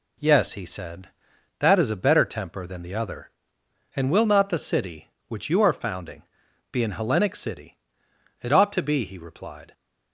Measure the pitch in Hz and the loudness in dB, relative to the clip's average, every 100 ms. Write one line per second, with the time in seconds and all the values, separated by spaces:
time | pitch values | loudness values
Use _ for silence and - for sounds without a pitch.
0 | _ _ 147 143 92 - 90 - 87 87 | _ _ 4 4 4 -4 -6 -6 -8 -10
1 | - _ _ _ _ _ 151 190 123 101 | -16 _ _ _ _ _ 2 4 2 2
2 | 131 156 120 - 90 98 87 90 87 101 | 4 4 2 -4 -8 -8 -8 -8 -6 -4
3 | 104 76 - _ _ _ _ _ _ - | -4 -8 -14 _ _ _ _ _ _ -2
4 | 131 180 220 208 196 165 - 156 95 80 | 0 2 4 4 4 -2 0 -2 -2 -12
5 | _ _ _ 107 - 180 208 - 113 92 | _ _ _ -8 0 2 2 2 -6 -6
6 | 90 76 _ _ _ _ _ 127 110 95 | -8 -14 _ _ _ _ _ -2 -2 -2
7 | 113 151 196 - 120 80 76 _ _ _ | 0 0 0 -4 -8 -8 -14 _ _ _
8 | _ _ _ _ 123 151 202 - 139 147 | _ _ _ _ 2 4 4 0 -2 -2
9 | 101 95 82 - 87 76 76 _ _ _ | -2 -8 -14 -12 -12 -12 -18 _ _ _
10 | _ | _